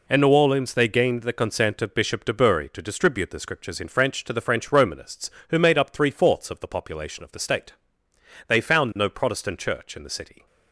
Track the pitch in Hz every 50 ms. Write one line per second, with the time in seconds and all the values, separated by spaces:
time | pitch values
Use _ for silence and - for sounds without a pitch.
0 | _ _ 127 139 143 139 139 147 147 139 135 139 131 - - 127 120 110 - 120
1 | 123 127 120 120 117 120 - - 120 107 - - 117 104 101 - 117 101 _ 113
2 | 107 - - 107 _ - 110 107 131 113 92 78 73 - - - 82 - 101 -
3 | - 180 127 104 87 - - 78 - - - _ - - 85 - 87 - - 127
4 | 131 135 - - - - 120 117 - - 120 113 - - 143 143 131 95 73 65
5 | - - - _ - - _ - - _ 160 165 170 165 160 147 135 - - -
6 | 151 143 - - 185 156 92 - - - 87 - - - - 90 - - 80 76
7 | 78 78 - - 78 - - 82 - - 139 - _ - _ _ _ _ _ _
8 | _ _ _ _ _ _ - - - _ 113 113 - - 160 160 143 117 101 101
9 | 101 98 _ - - 127 - - - 104 85 - - - 90 - - - - -
10 | 73 73 - - - - _ - _ _ _ _ _ _